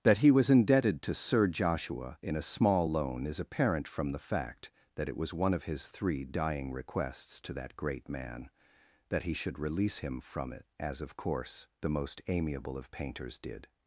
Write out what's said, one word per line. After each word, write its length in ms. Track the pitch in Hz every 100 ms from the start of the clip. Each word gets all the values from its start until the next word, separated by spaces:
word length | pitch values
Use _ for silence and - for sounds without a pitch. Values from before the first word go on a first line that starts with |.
That 160 | - 107
he 120 | 147
was 180 | 135 123
indebted 540 | 131 104 135 120 76
to 100 | -
Sir 320 | 82 - 120
Joshua 720 | 101 82 90 82 - 64 64 76
in 160 | - 78
a 40 |
small 480 | - - 107 92 82
loan 380 | 78 69 67
is 140 | 76 76
apparent 480 | 82 - 127 78 71
from 240 | - 73
the 80 | 69
fact 500 | - 92 60 - - _ _
that 160 | - 69
it 80 | 64
was 160 | 80
one 220 | 82 95
of 80 | 87
his 240 | - 73 -
three 360 | - 95 69
dying 480 | 67 85 80 73 67
requests 720 | 64 - - 67 - - -
to 120 | -
that 220 | 67 64
great 320 | - 76 65 -
man 440 | 69 62 60 - _ _ _ _ _ _
that 140 | 85
he 100 | 87
should 240 | 78 92 -
release 420 | 76 82 104 -
him 200 | 71 64
from 320 | - - 65
it, 140 | 60 - -
as, 200 | 73 69
of 140 | 71
course, 500 | - 90 69 62 - - _
the 80 | 80
most 320 | 76 71 - -
amiable 500 | 87 80 69 65 65
of 140 | 65
painters 480 | - 69 60 64 -
did. 280 | 65 50 - _